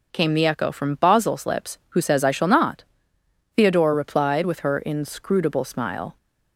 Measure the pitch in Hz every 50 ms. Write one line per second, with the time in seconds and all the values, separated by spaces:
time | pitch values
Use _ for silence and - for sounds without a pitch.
0 | _ _ - - 170 156 156 156 160 156 156 - - 143 - - 143 143 147 -
1 | - 175 202 233 202 151 143 - - - - - _ - - _ _ _ - 180
2 | 156 - 151 139 139 135 139 - 165 175 233 311 - 131 - - _ _ _ _
3 | _ _ _ _ _ _ _ _ _ _ _ - 214 196 175 180 160 151 147 147
4 | 139 - - 151 143 143 143 151 180 185 160 - - 143 139 - - 151 151 147
5 | 147 - - - - - 196 190 160 151 - 139 135 - - 131 120 98 92 -
6 | 87 156 - _ _ _ _ _ _ _ _